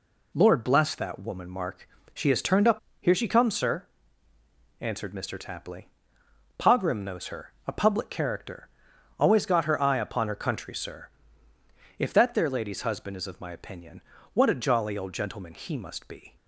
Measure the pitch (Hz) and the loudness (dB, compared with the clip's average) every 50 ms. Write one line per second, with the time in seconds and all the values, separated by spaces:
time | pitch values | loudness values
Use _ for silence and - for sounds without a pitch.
0 | _ _ _ _ _ _ _ 139 185 220 175 123 110 127 131 151 151 - - - | _ _ _ _ _ _ _ 6 6 6 6 4 4 4 4 4 4 2 -2 -6
1 | 107 92 - - 98 107 95 90 90 90 92 92 90 92 - - - _ _ _ | -6 -6 -6 -8 -6 -6 -6 -6 -8 -8 -6 -4 -4 -4 -6 -10 -20 _ _ _
2 | _ - _ - - 143 131 - - - 185 202 208 247 - - _ _ _ _ | _ -18 _ -2 2 2 2 2 2 2 2 4 6 4 2 2 _ _ _ _
3 | - 170 185 - 247 - - 226 254 233 - - - 117 135 180 - _ _ _ | 2 2 2 2 0 2 4 4 4 4 0 0 0 0 0 -2 -6 _ _ _
4 | _ _ _ _ _ _ _ _ _ _ _ _ _ _ _ _ 113 113 104 - | _ _ _ _ _ _ _ _ _ _ _ _ _ _ _ _ -6 -6 -4 -4
5 | - 95 98 98 90 - - 92 - - 92 87 _ 90 87 92 - _ _ _ | -8 -8 -6 -8 -8 -8 -10 -10 -10 -10 -12 -10 _ -12 -12 -12 -14 _ _ _
6 | _ _ _ _ _ _ _ _ _ _ _ - - 196 247 233 190 165 123 104 | _ _ _ _ _ _ _ _ _ _ _ 2 4 4 4 6 4 0 -2 -2
7 | 98 98 92 90 - - - 80 - - _ _ _ - - - - 220 202 - | -4 -6 -6 -8 -8 -10 -10 -10 -12 -16 _ _ _ -8 -4 2 2 2 2 2
8 | - - - - 151 127 110 - - - 92 - - _ _ _ _ _ _ _ | -4 -4 -4 -4 -2 -2 -2 -4 -8 -12 -14 -14 -16 _ _ _ _ _ _ _
9 | _ _ _ - 139 170 214 208 - - 180 165 156 151 151 127 143 139 135 123 | _ _ _ 2 4 6 6 4 4 2 2 2 2 2 0 2 2 2 2 0
10 | 107 - - 123 113 107 104 - - - 113 101 - - - - - - 78 - | -2 -2 -2 -2 0 0 -2 -2 -2 -2 -2 -4 -8 -12 -10 -10 -10 -10 -10 -12
11 | - - _ _ _ - - _ _ - _ _ _ _ _ _ - - _ _ | -16 -20 _ _ _ -20 -20 _ _ -20 _ _ _ _ _ _ -20 -20 _ _
12 | 160 - - 196 240 240 - 220 175 143 131 123 110 104 98 - - 120 107 - | -4 2 4 4 4 4 2 0 0 0 0 -2 -4 -4 -6 -4 -2 -4 -4 -4
13 | _ 101 98 92 - 98 87 _ 95 87 87 - - - 101 87 85 80 - 98 | _ -8 -8 -8 -8 -10 -10 _ -10 -10 -10 -10 -10 -12 -12 -12 -12 -14 -18 -18
14 | _ _ - - - _ _ 202 269 240 175 127 107 139 123 117 107 107 104 101 | _ _ -20 -20 -20 _ _ 2 2 2 2 0 0 2 2 2 2 -2 -4 -4
15 | 95 95 92 - 104 98 - 107 92 82 80 - - - 160 127 95 82 - - | -4 -6 -4 -4 -4 -4 -4 -10 -12 -12 -14 -14 -8 -8 -6 -6 -6 -8 -12 -14
16 | - _ 82 71 - - _ _ _ | -12 _ -16 -16 -16 -20 _ _ _